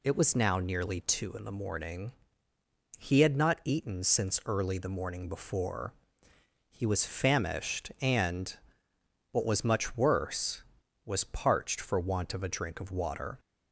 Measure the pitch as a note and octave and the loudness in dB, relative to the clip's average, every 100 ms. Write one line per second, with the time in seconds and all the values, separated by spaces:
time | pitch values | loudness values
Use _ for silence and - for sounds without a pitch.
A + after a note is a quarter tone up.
0 | C3+ C#3+ D#3+ B2+ G#2+ F#2 F#2 F2+ F2+ F#2 | 0 2 2 4 4 2 0 -2 -2 -2
1 | - - G2 G2+ G#2 G2+ G2 E2+ D#2+ F2 | -2 -2 -4 -8 -8 -6 -6 -6 -6 -6
2 | A2 - _ _ _ _ _ _ _ - | -8 -12 _ _ _ _ _ _ _ -18
3 | - C#3 D#3 C#3 D#3 - - C#3 - F2+ | 4 6 6 4 2 0 -2 -2 -2 -2
4 | F#2 - F#2+ - - G2+ F#2+ F#2+ F#2 F#2+ | 0 2 0 -2 -2 0 0 -2 -4 -4
5 | F2+ F2+ F2+ - - G2 F#2 F2 - - | -4 -6 -8 -8 -4 -4 -2 -4 -8 -12
6 | _ _ _ _ _ _ _ - A2 G2+ | _ _ _ _ _ _ _ -2 2 2
7 | - - C3 C#3+ F2 D#2+ - - - - | 0 2 4 4 2 -2 -4 -6 -8 -4
8 | C3 B2 F2+ F2+ F#2+ - - _ _ _ | 2 2 2 0 -6 -10 -20 _ _ _
9 | _ _ _ B2 A2 G#2 A#2 A2 - A#2 | _ _ _ 0 2 2 2 2 0 2
10 | C3+ G2 C#2+ - - - - _ _ _ | 4 4 0 -4 -6 -6 -14 _ _ _
11 | - G2 - - C3+ G2 - - - F#2+ | -4 -4 -2 0 2 2 0 -8 -2 0
12 | F2 F#2 F2 F#2 F#2+ - E2 - F#2 F#2+ | 0 -2 -2 -4 -4 -4 -6 -6 -6 -2
13 | E2 C#2 - - _ _ _ | -2 -4 -8 -10 _ _ _